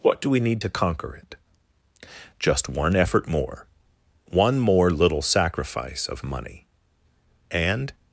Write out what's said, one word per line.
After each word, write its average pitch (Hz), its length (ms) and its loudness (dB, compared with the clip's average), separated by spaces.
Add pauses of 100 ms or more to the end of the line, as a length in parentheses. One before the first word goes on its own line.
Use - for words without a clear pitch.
What - 200 2
do 147 80 -2
we 131 100 2
need 117 220 0
to 98 80 -4
conquer - 460 -4
it? - 200 -20 (1040)
just - 300 0
one 73 260 0
effort 92 320 2
more... 73 400 -4 (580)
one 110 340 2
more 92 320 4
little 78 300 2
sacrifice 71 880 -4
of - 160 -12
money 64 440 -12 (840)
and 95 420 -2 (200)